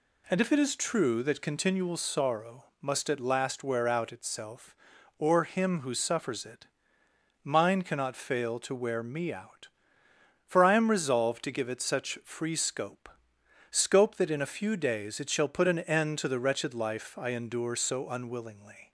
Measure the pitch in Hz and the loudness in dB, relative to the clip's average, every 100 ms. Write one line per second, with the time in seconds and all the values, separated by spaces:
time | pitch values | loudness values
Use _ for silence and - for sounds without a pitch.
0 | _ _ - 180 233 294 285 - - 226 | _ _ -2 0 4 4 2 0 -2 2
1 | 143 113 135 139 - 147 190 190 180 165 | 4 2 0 -2 -2 -2 0 0 -2 -4
2 | - - 135 110 113 120 - _ 143 139 | -2 0 0 0 -8 -18 -20 _ -4 -2
3 | - 139 123 131 131 - 139 123 120 120 | -2 -2 0 0 0 -4 -2 0 2 0
4 | 113 117 - - 107 120 - _ - - | -2 -8 -10 -8 -10 -14 -20 _ -20 -20
5 | - _ 156 170 160 185 185 175 127 117 | -20 _ 4 4 2 -2 -2 -2 -4 -4
6 | - 165 - 107 110 120 - _ _ _ | -2 -2 -2 -8 -10 -18 -20 _ _ _
7 | _ _ _ _ - 156 175 190 180 147 | _ _ _ _ 2 4 6 2 0 -2
8 | 131 - - 123 117 117 - 131 120 117 | -2 -6 -2 0 0 -4 -6 -4 -2 -4
9 | 117 147 175 95 95 _ - _ _ _ | -6 -6 -6 -6 -12 _ -20 _ _ _
10 | _ _ _ _ _ 185 180 220 226 208 | _ _ _ _ _ 8 8 8 4 2
11 | 143 120 117 120 143 135 120 127 - 135 | 4 4 2 0 -6 -4 -4 -4 -2 -2
12 | - - - - 160 160 - - - - | -4 -10 -12 -6 -4 -2 -2 -4 -10 -10
13 | - - _ _ _ _ _ - - 190 | -20 -20 _ _ _ _ _ -2 6 6
14 | 220 - 165 151 139 - 208 214 139 110 | 6 2 -2 0 -4 -4 -4 0 0 -2
15 | 104 - 139 - 143 - 180 170 170 156 | -6 -8 -4 0 0 2 2 2 0 0
16 | 156 151 143 127 131 139 151 120 110 110 | 2 -2 -2 0 0 0 -4 -2 -2 -4
17 | - - 127 120 117 117 120 120 - 131 | -8 -8 -6 -4 -4 -4 -2 -2 -2 -4
18 | - 123 120 120 113 104 104 104 - | -4 -8 -6 -8 -10 -16 -20 -20 -20